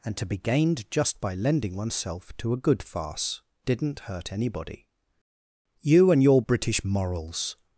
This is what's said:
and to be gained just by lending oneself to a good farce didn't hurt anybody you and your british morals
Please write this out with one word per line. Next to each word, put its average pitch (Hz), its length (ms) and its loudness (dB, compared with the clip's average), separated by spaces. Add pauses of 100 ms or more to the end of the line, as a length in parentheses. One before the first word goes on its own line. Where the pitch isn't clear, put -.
and 104 140 -6
to - 80 -4
be 95 120 -4
gained 147 520 0
just - 320 -2
by 95 140 -4
lending 110 400 0
oneself 98 640 -6
to 113 160 -2
a 127 40 -2
good 131 240 2
farce - 640 -8 (220)
didn't 143 360 -2
hurt 90 320 -8
anybody 101 540 -6 (920)
you 180 320 6
and 143 100 6
your 135 200 8
british 117 440 0
morals 90 760 -4 (200)